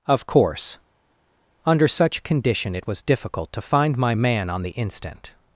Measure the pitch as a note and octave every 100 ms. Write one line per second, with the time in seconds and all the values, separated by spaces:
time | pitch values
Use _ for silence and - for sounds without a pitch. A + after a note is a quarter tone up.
0 | - C3+ - D3 F#2 D#2 - - _ _
1 | _ _ _ _ _ _ - D#3+ D3+ -
2 | E3 - - D3+ A#2+ G#2 G#2 F2+ - G2+
3 | - C3+ - - E2 - - C#3+ D3+ B2+
4 | B2 A2 B2 A2+ F2+ F#2 F2+ G#2 G#2 -
5 | F2 E2+ - _ _